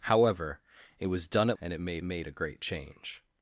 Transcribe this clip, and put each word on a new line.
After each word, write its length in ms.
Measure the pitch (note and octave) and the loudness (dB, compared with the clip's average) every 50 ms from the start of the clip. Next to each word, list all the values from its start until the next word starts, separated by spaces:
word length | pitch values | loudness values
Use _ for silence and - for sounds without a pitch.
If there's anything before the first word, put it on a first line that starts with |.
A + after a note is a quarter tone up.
However, 580 | - - A2 A2+ A#2 A#2 G2 E2+ E2 D2+ D2+ - _ _ - - - - _ _ | 4 4 6 6 6 6 4 0 -4 -8 -8 -10 _ _ -20 -20 -20 -20 _ _
it 80 | F#2+ | -2
was 200 | F#2+ F#2 F2+ E2+ | 0 0 -2 -2
done 220 | - - G#2+ A2 A#2 | 2 2 4 4 4
at 80 | A2+ - | 2 0
and 100 | E2+ F2 | -4 -8
it 80 | F2 D#2+ | -6 -4
made 240 | F2+ F2+ E2+ E2 | -4 -4 -4 -4
made 240 | F2 F2+ F2+ E2+ D#2+ | -4 -4 -4 -4 -6
a 60 | D#2 | -8
great 280 | D2 - E2 D2+ - - | -6 -6 -6 -6 -6 -8
change. 640 | - - F#2 D#2+ C#2 - - - - - - - _ _ _ _ | -8 -6 -6 -6 -8 -12 -18 -16 -16 -16 -16 -16 _ _ _ _